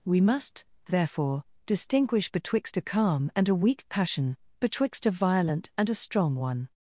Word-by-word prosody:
We 180 -2 +2
must, 235 +9 +2 0.2
therefore, 150 -6 -1 0.2
distinguish 225 +1 +2
betwixt 195 +4 -2
a - - +2
calm 175 -10 0
and 195 0 +2
a 195 - +5
weak 220 +9 +1
passion; 150 -9 0 0.2
betwixt 245 0 0
a - - +6
violent 180 -3 0
and 210 +2 +1
a 220 - +1
strong 165 -10 +1
one. 130 0 -4
185 Hz, 155 wpm, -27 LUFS, 155-215 Hz, 0.2 s, a